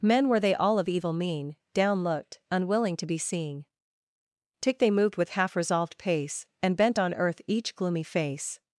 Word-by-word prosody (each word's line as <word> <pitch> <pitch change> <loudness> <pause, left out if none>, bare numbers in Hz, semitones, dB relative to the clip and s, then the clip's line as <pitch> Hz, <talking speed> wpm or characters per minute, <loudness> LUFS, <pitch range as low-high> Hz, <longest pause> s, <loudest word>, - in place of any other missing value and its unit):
Men 245 +5 +5
were 230 -3 +5
they 200 -3 +3
all 205 +2 +3
of 185 - 0
evil 180 -2 -1
mien, 160 -4 -4 0.2
Down 195 -1 +3
looked, 160 -4 -4
unwilling 185 +1 +1
to 180 - -5
be 165 -1 -2
seen;' 155 -4 -4 1.0
tick 260 -1 +1
They 240 -4 +5
moved 205 0 +3
with 175 0 +1
half 190 -1 0
resolved 170 -1 0
pace, 155 -6 -2
And 185 -1 +2
bent 220 +1 +4
on 180 -3 +2
earth 175 -2 -1
each 225 +3 -2
gloomy 175 -4 -2
face. 155 -3 -3
180 Hz, 185 wpm, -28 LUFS, 165-205 Hz, 1.0 s, Men